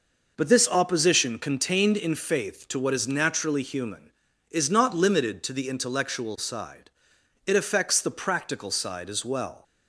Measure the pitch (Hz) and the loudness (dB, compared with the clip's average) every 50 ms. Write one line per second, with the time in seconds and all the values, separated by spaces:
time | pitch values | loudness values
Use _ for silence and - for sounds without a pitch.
0 | _ _ _ _ _ _ _ - 156 143 165 160 - - 175 180 175 175 180 160 | _ _ _ _ _ _ _ -4 6 6 6 6 6 4 4 2 2 2 2 4
1 | 147 180 160 - - 127 113 113 - 147 139 127 - - 185 190 202 208 214 208 | 4 4 4 4 2 0 -4 -4 -4 -4 -2 -2 -2 0 2 2 4 4 2 0
2 | 180 165 156 - - - 170 139 107 95 - - - _ - 135 127 135 131 127 | -2 -4 -4 -4 -2 -2 -2 -2 -2 -6 -10 -12 -14 _ -6 -2 0 0 0 0
3 | 110 127 139 143 156 165 165 - - 156 147 143 127 - - 135 123 110 92 76 | -2 -2 0 0 0 0 0 -2 -2 -2 -2 -2 -4 -4 -6 -6 -6 -6 -8 -12
4 | - - _ _ _ _ _ _ _ _ - 165 147 135 196 220 254 247 185 165 | -18 -20 _ _ _ _ _ _ _ _ -2 0 0 4 4 4 4 4 2 2
5 | 180 202 202 165 127 110 101 95 - - 131 135 131 131 131 127 - 123 127 135 | 4 4 4 4 2 0 -4 -4 -8 -6 -6 -4 -4 -4 -4 -4 -4 -4 -2 -4
6 | 131 - - - 120 110 104 - - - 123 110 92 73 73 71 - - _ _ | -4 -4 -4 -6 -6 -6 -6 -6 -6 -6 -6 -8 -10 -10 -14 -20 -20 -20 _ _
7 | _ _ _ _ _ _ _ _ _ - 196 202 - - - 196 180 - - - | _ _ _ _ _ _ _ _ _ 2 2 2 2 2 0 0 2 2 0 0
8 | - 165 - - - - 180 - - - 135 - - 98 - - - 104 92 87 | 0 -2 -4 -2 -2 -2 -2 -2 -2 -6 -10 -8 -6 -4 -4 -4 -4 -4 -6 -8
9 | 90 92 104 107 - 120 135 131 110 85 - - - _ _ _ _ | -8 -6 -8 -6 -4 -4 -4 -4 -4 -6 -10 -14 -20 _ _ _ _